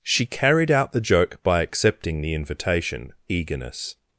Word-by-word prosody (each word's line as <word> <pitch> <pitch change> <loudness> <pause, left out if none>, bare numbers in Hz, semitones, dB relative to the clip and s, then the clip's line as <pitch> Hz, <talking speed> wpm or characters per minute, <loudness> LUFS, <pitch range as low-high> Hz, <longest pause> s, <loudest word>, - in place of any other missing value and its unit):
She 125 - +2
carried 150 +6 +3
out 135 -2 +3
the 120 - -1
joke 110 - +2
by - - +3
accepting 80 -2 -1
the 80 +1 -4
invitation 75 -2 -4 0.2
eagerness. 70 -8 -5
90 Hz, 145 wpm, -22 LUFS, -, 0.2 s, carried